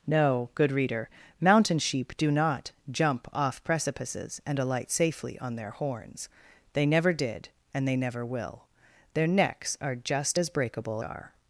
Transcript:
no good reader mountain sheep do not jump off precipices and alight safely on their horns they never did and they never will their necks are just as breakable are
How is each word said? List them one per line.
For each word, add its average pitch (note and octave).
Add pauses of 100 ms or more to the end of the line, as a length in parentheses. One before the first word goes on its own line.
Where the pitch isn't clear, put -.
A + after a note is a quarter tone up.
no C#3
good D3
reader A#2+ (300)
mountain F#3
sheep -
do D3+
not D3 (180)
jump C3+
off C#3
precipices -
and C#3+
alight C3
safely D3+
on B2
their A2
horns - (460)
they D3
never E3
did B2 (240)
and C3+
they C3
never A#2+
will A#2 (480)
their D#3+
necks F3+
are C3+
just C#3
as E3+
breakable A2+
are - (160)